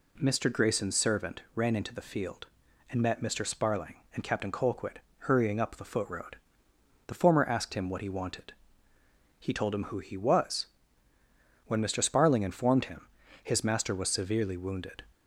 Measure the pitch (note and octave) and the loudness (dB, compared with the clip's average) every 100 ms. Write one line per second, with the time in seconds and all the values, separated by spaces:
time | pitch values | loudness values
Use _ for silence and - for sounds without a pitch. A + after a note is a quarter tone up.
0 | _ - C3+ - C3+ - A2 - G2 - | _ -2 0 2 0 4 4 4 -2 0
1 | A#2 G#2 F2 - - - A#2 A2 F#2 A#2+ | 2 0 -2 -10 -8 -2 0 0 -2 -10
2 | - A2+ F2+ - - _ _ _ - B2 | -8 -6 -6 -8 -18 _ _ _ -4 0
3 | A#2 A2+ C3+ - G#2+ - A2 G2+ E2+ - | 2 0 -2 -4 -4 -2 0 0 -4 -16
4 | _ - - A2+ G2+ - B2+ - G2+ - | _ -10 -2 -2 -2 0 0 0 -8 -10
5 | _ _ - C3 A2 G#2+ A2 - - A#2+ | _ _ 2 4 4 0 -2 -6 -4 -4
6 | G2+ E2+ - - _ _ _ _ _ _ | -2 -6 -10 -16 _ _ _ _ _ _
7 | - - F3 D#3 - A#2 - G#2 F#2 F#2 | -16 4 6 6 4 0 -2 -4 -4 -4
8 | G2 F#2+ F2+ - - - - _ _ _ | -4 -4 -6 -8 -16 -20 -20 _ _ _
9 | _ _ _ _ - - G#2+ G2+ G2 G#2 | _ _ _ _ -6 0 0 0 -4 -8
10 | - F#2+ A2 E3+ - - - _ _ _ | -8 -2 2 2 2 -6 -8 _ _ _
11 | _ _ _ _ _ _ - A2 G#2+ - | _ _ _ _ _ _ -4 -2 0 -2
12 | - C3 D#3+ B2 G2 - B2 C3 - D#2+ | 2 4 6 4 0 0 4 4 2 -12
13 | - _ - - - A2 A2+ A2 - F#2+ | -18 _ -20 -16 -2 0 0 0 -2 -2
14 | F#2+ - F#2+ A2+ G2+ F2+ F#2+ F#2+ E2+ - | -2 -2 0 0 0 -4 -4 -6 -8 -14
15 | - _ | -20 _